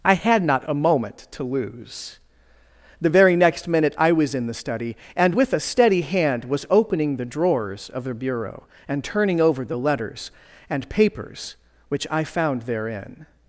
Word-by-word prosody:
I 195 - +7
had 225 +3 +3
not 135 -5 +1
a 150 - -1
moment 145 -7 0
to 145 - -9
lose. 125 -3 -7 0.8
The 170 - +2
very 185 +1 +7
next 175 0 +3
minute 160 -3 +2
I 160 +1 +4
was 155 -4 +1
in 125 -3 -3
the 115 - -6
study 115 0 -7 0.2
and 180 0 +3
with 260 +1 +2
a - - +2
steady 220 -8 +3
hand 150 -8 0
was 140 +3 -4
opening 185 -9 +2
the 125 -1 -6
drawers 120 - -2
of 130 -1 -8
the 130 -1 -6
bureau 120 -1 -6 0.2
and 140 0 -4
turning 205 -5 0
over 160 -5 +3
the 120 - -6
letters 135 -5 -3 0.4
and 135 -3 -5
papers 215 0 -1 0.3
which 145 - -4
I 155 0 -1
found 150 -7 -2
therein. 110 -4 -7
145 Hz, 175 wpm, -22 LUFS, 125-175 Hz, 0.8 s, I